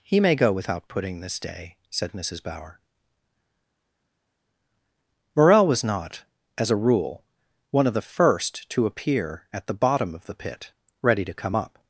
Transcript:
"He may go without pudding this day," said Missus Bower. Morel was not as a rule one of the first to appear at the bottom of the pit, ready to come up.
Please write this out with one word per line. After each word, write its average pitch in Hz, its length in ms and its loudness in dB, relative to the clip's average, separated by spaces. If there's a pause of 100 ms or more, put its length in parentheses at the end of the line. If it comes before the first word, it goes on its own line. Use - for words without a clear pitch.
"He 196 160 2
may 185 160 4
go 127 160 4
without 95 360 -4
pudding 92 320 -6
this 90 200 -10
day," 85 380 -12 (120)
said - 240 -6
Missus 87 280 -8
Bower. 80 380 -12 (2500)
Morel 185 320 8
was 127 180 0
not 98 400 -4 (340)
as 113 120 -2
a 110 60 2
rule 104 460 0 (480)
one 139 160 2
of 110 80 0
the 110 80 -2
first - 680 0
to 120 160 -2
appear 95 680 -4
at - 160 -10
the 110 60 -6
bottom 127 420 0
of - 120 -18
the - 80 -12
pit, - 380 -14 (280)
ready 104 240 2
to 82 80 -8
come 98 240 -4
up. - 240 -4 (100)